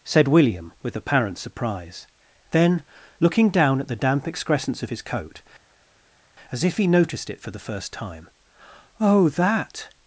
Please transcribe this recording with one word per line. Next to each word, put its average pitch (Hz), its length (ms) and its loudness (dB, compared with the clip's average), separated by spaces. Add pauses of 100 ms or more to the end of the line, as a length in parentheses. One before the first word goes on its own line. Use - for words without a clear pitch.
said 151 240 4
William 117 540 2
with 117 140 -8
apparent 110 420 -2
surprise. 98 680 -10 (440)
Then, 170 320 2 (360)
looking 208 300 4
down 143 300 2
at 139 80 -6
the 135 80 -8
damp 139 320 -2
excrescence 139 560 -4
of 117 80 -8
his 113 140 -8
coat, - 400 -10 (1080)
as 123 120 -4
if 180 120 0
he 196 120 2
noticed 175 420 2
it 95 120 -12
for - 80 -10
the 101 160 -12
first 101 260 -8
time, 85 380 -12 (680)
"Oh, 202 300 4
that!" 185 580 -2 (180)